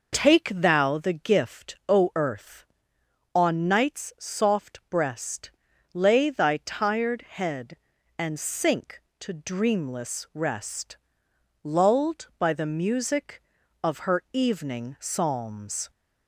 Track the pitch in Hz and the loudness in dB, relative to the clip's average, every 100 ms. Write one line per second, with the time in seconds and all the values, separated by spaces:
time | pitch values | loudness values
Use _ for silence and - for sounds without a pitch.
0 | _ - 277 320 - 185 175 151 139 151 | _ 4 6 6 4 0 4 4 2 0
1 | 190 160 - 196 120 - - - - 202 | -2 -4 2 2 2 -10 -18 -12 2 4
2 | 185 170 143 104 - - _ _ _ _ | 4 2 -2 -4 -14 -20 _ _ _ _
3 | _ _ _ 180 175 165 170 202 285 - | _ _ _ 2 2 2 2 2 2 -4
4 | - _ - - 208 208 - - _ 175 | -14 _ -12 0 2 2 -2 -20 _ -2
5 | 143 117 - - - _ _ _ _ 180 | -2 -4 -10 -12 -14 _ _ _ _ 0
6 | 196 240 294 262 156 151 - - 208 214 | 4 4 2 2 0 0 -6 -2 0 0
7 | 233 240 - - 180 139 120 165 _ _ | -2 -6 -10 -6 -6 -6 -10 -18 _ _
8 | _ - 165 151 - - 339 214 - - | _ -8 -6 -6 -8 -2 0 0 -6 -20
9 | _ _ - 160 - 185 226 214 139 123 | _ _ -12 -12 -8 -2 0 0 -4 -8
10 | 120 - - 151 156 110 - - - - | -8 -10 -12 -6 -4 -4 -8 -12 -12 -18
11 | _ _ _ _ _ _ 147 160 190 254 | _ _ _ _ _ _ -4 4 4 4
12 | 302 320 - _ 165 156 156 156 185 247 | 0 -6 -16 _ -2 0 -4 -2 -2 -2
13 | 240 285 - - _ _ _ _ 165 143 | -2 -4 -4 -20 _ _ _ _ -4 -2
14 | - 180 _ 262 254 196 143 120 120 139 | -2 -2 _ 0 0 0 -4 -8 -8 -12
15 | - - 165 131 113 107 101 - - _ | -6 -2 -2 -2 -6 -10 -10 -10 -10 _
16 | _ _ | _ _